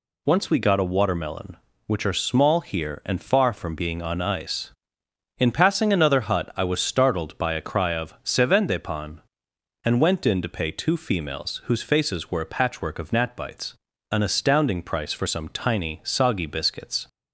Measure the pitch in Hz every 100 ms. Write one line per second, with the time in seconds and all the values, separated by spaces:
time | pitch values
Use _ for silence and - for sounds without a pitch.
0 | _ _ - 185 - 147 104 98 92 92
1 | 101 87 78 78 - - _ _ - 107
2 | 101 90 - 123 143 170 - 92 76 73
3 | - 92 - 135 127 - 87 80 85 82
4 | 85 85 90 90 - - - _ _ _
5 | _ _ _ _ 123 135 185 - 214 196
6 | 156 135 110 92 - - 92 90 - -
7 | 131 92 80 - 82 80 - 104 87 82
8 | 80 - - - 127 196 175 87 - 78
9 | 76 78 _ _ _ _ _ _ 117 120
10 | 160 190 120 92 87 - 82 - - 170
11 | - 92 71 67 - - - 120 - 151
12 | 151 87 - 85 80 - 127 - 82 78
13 | 80 117 120 - 71 - - - _ _
14 | _ 107 104 - - 147 147 90 - 80
15 | 76 - 92 85 80 - 127 110 82 78
16 | - - 127 101 80 80 - - - -
17 | - _ _